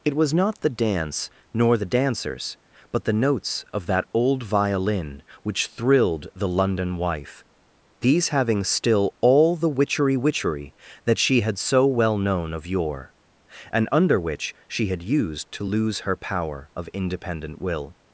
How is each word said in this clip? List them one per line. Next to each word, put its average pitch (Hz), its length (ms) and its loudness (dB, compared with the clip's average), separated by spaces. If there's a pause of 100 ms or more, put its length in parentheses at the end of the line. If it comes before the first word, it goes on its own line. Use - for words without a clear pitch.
It 143 120 0
was 147 180 2
not 185 280 0
the 156 80 2
dance 98 600 -2 (240)
nor 117 240 4
the 104 80 -2
dancers, 117 720 -2 (340)
but 120 120 -2
the 107 180 0
notes 131 500 -2
of 98 140 -4
that 92 280 0
old 127 280 2
violin 98 800 0 (220)
which - 240 -4
thrilled 113 680 2
the 95 120 -2
London 90 500 0
wife, 85 480 -6 (540)
these 147 300 2
having 113 340 2
still 101 580 0
all 151 340 6
the 160 140 -2
witchery 139 480 0
witchery 87 560 -2 (320)
that 117 140 2
she 131 220 2
had 104 180 -2
so 131 260 4
well 117 320 2
known 95 340 0
of 80 140 -6
yore, 80 480 -4 (580)
and 110 200 0
under 147 300 4
which 80 340 -6 (140)
she 110 180 -2
had 90 160 -4
used 95 480 -2
to - 140 -8
lose 107 380 -2
her 95 140 -2
power 78 600 -6
of 85 140 -8
independent 87 720 -6
will. 80 340 -4 (180)